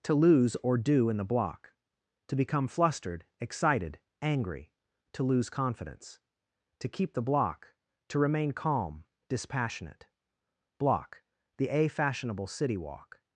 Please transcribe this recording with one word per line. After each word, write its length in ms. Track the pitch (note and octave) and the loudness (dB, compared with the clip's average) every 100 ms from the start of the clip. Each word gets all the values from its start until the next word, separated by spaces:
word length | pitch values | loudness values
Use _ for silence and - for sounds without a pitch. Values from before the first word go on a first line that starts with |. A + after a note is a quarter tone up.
To 100 | - | 2
lose 420 | D3+ E3 D3+ B2 - | 4 8 8 6 2
or 200 | B2 B2 | 0 0
do 320 | A2 D3 A2+ | 2 4 2
in 80 | G#2+ | 0
the 60 | |
block 500 | G2 A#2+ F#2+ - - _ _ _ _ _ - | 0 0 -2 -6 -20 _ _ _ _ _ -6
To 80 | |
become 320 | C3+ C3 D3 C3 | -2 0 -2 -2
flustered; 580 | - E3+ C3+ F#2+ E2+ - _ | 2 0 0 -8 -8 -12 _
excited; 600 | B2 - D#3+ C3 E2 D#2 _ _ | -12 0 2 2 -2 -10 _ _
angry; 500 | D3+ C#3+ F#2+ C#2+ D2+ _ _ _ _ | -2 -2 -2 -8 -14 _ _ _ _
to 100 | - | -4
lose 260 | C3 B2+ A2+ | 0 2 0
confidence. 720 | - C3 A2+ D2+ - - - _ _ _ _ _ _ | -2 -2 -4 -10 -12 -20 -20 _ _ _ _ _ _
To 100 | B2+ | -8
keep 240 | - F#3+ | -2 -2
the 80 | - | -2
block 520 | A#2+ C#3+ G#2 - - _ _ _ _ | 0 2 0 -2 -18 _ _ _ _
To 100 | C#3+ | 0
remain 320 | C#3+ D3+ D3+ | 2 2 -2
calm; 540 | - D#3+ C#3 E2+ D#2 - _ _ | -2 0 0 -2 -10 -18 _ _
dispassionate. 800 | B2 - C3+ A#2 - D2+ - - _ _ _ _ _ _ _ | -6 -4 -4 -4 -6 -12 -16 -20 _ _ _ _ _ _ _
Block, 460 | C#3 F#2+ - - _ _ _ - | 2 2 -2 -20 _ _ _ -4
the 120 | C3+ | -2
A 180 | C#3+ D#3 | 2 0
fashionable 600 | - C#3+ B2+ B2 G2 G2 | 2 -2 -2 -6 -6 -8
city 300 | - C#3+ G2+ | -4 -2 -2
walk. 440 | D2+ C2 - - _ | -6 -12 -18 -20 _